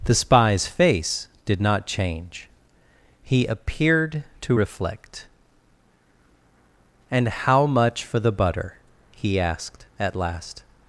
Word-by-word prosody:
The 120 Hz, -, +4 dB
spy's 110 Hz, -6 st, +5 dB
face 165 Hz, -, +1 dB, 0.2 s
did 105 Hz, 0 st, -1 dB
not 105 Hz, -1 st, +1 dB
change. 85 Hz, -3 st, -6 dB, 0.7 s
He 125 Hz, -2 st, +2 dB
appeared 155 Hz, +7 st, 0 dB, 0.2 s
to 125 Hz, -, +1 dB
reflect. 105 Hz, -5 st, -3 dB, 1.8 s
"And 125 Hz, -2 st, +1 dB
how 135 Hz, +4 st, +3 dB
much 120 Hz, -3 st, +1 dB
for 120 Hz, -1 st, -2 dB
the 115 Hz, 0 st, +2 dB
butter?" 95 Hz, -4 st, -2 dB, 0.4 s
he 95 Hz, -3 st, -2 dB
asked 85 Hz, -2 st, -5 dB
at -, -, -3 dB
last. 85 Hz, -1 st, -7 dB
115 Hz, 110 wpm, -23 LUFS, 95-130 Hz, 1.8 s, spy's